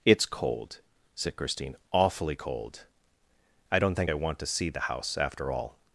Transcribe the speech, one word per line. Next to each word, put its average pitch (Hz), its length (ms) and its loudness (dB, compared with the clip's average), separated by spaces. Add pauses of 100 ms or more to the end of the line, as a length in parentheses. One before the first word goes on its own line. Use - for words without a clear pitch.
"It's 110 200 8
cold," - 560 -6 (320)
said - 220 -6
Christine," 69 400 -6 (160)
awfully 90 440 4
cold. 57 520 -8 (880)
I 92 80 4
don't 95 160 4
think 92 160 0
I 92 60 0
want 78 260 -4
to 78 60 -6
see 85 240 -2
the 69 120 -8
house, - 360 -6
after 69 340 -2
all." 60 260 -6 (180)